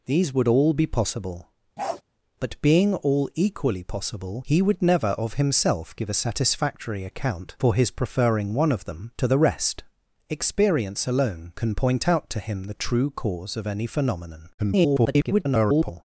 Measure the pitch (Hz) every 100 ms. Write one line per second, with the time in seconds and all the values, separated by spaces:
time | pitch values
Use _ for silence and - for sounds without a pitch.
0 | - 151 165 131 120 120 151 147 156 123
1 | 104 117 92 87 - _ _ - - -
2 | _ _ _ _ 127 - 147 165 202 202
3 | 143 139 139 - 202 - 135 92 - 101
4 | - 90 92 110 131 156 196 196 175 175
5 | 107 104 110 - 143 - 185 90 82 -
6 | 104 104 120 - 123 - 143 - - 101
7 | 95 - 135 87 90 - 127 101 123 -
8 | 127 - 120 110 101 113 160 117 - 80
9 | 107 - 123 135 151 - - - - _
10 | _ _ _ 151 - - 208 156 98 101
11 | - 127 127 82 85 - 113 104 127 127
12 | - 170 - 107 - 98 95 - - 120
13 | 139 - 107 90 95 113 104 101 113 -
14 | 135 90 85 80 80 - 107 196 170 135
15 | 123 143 - 202 143 123 107 147 160 82
16 | _